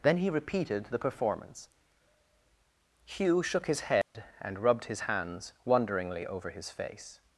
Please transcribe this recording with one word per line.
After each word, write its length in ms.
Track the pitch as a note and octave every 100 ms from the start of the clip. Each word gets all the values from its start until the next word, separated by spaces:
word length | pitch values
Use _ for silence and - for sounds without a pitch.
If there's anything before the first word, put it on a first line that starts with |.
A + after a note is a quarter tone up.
Then 140 | C#3+ F3
he 120 | F#3+
repeated 560 | D#3 - G3 E3 G#2
the 140 | G#2 A#2
performance. 680 | C3+ - A2+ F2+ - - - _ _ _ _ _ _ _ _ _ _ _ _ _
Hugh 380 | - - F#3+ F3+
shook 240 | E3 F#3 -
his 140 | D3
head 420 | - A2 - - - -
and 180 | - F#2+
rubbed 260 | A2+ A#2
his 160 | - G#2+
hands 540 | - G2+ F2 F2 - _
wonderingly 640 | - B2 A2 G2 F2+ F2 F2+
over 240 | F#2+ F2+
his 180 | E2+ -
face. 500 | - - - - - _